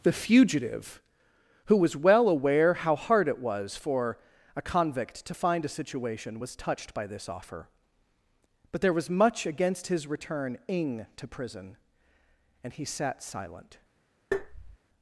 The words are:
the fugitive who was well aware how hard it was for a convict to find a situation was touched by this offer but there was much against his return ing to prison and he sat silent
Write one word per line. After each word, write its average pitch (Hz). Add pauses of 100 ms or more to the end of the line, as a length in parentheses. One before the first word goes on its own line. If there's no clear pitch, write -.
the 170
fugitive 143 (640)
who 214
was 170
well 196
aware 151
how 160
hard 196
it 127
was 104
for 123 (360)
a 143
convict 147
to -
find 170
a 143
situation 120
was 123
touched -
by 107
this 101
offer 87 (1040)
but 160
there 185
was 165
much 214
against 185
his 165
return 143 (120)
ing 143 (100)
to 123
prison 104 (880)
and 123
he 151
sat -
silent 92 (1200)